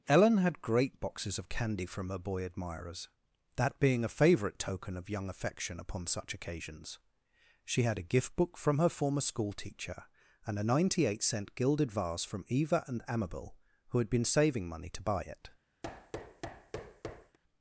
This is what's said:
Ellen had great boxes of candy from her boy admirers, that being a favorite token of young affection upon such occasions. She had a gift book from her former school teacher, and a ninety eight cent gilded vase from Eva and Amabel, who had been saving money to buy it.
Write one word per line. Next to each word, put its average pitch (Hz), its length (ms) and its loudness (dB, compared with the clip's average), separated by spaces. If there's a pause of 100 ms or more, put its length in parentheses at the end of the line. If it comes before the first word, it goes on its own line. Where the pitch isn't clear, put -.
Ellen 208 300 8
had 180 240 2
great 120 380 2
boxes - 380 -6
of - 120 -10
candy 107 360 0
from 92 240 -6
her 95 80 -4
boy 92 260 -2
admirers, 85 640 -8 (480)
that 127 240 0
being 127 240 4
a 110 60 0
favorite 147 480 6
token 95 400 -6
of 90 120 -10
young 98 200 -4
affection - 500 -6
upon 87 280 -6
such - 260 -6
occasions. 82 640 -10 (680)
She - 200 0
had 110 160 0
a 87 140 -4
gift - 220 2
book - 220 0
from 143 220 2
her 170 100 6
former 143 320 0
school 104 320 -2
teacher, - 540 -12 (400)
and 104 100 -2
a 104 60 -2
ninety 151 420 4
eight 107 160 0
cent - 320 -2
gilded 143 380 2
vase 87 340 -2
from 101 220 -8
Eva 151 400 2
and 120 200 -6
Amabel, 107 500 -4 (320)
who 120 100 2
had 113 100 0
been 120 160 2
saving 131 420 2
money 80 220 -8
to - 140 -12
buy 98 180 0
it. - 300 -12 (2000)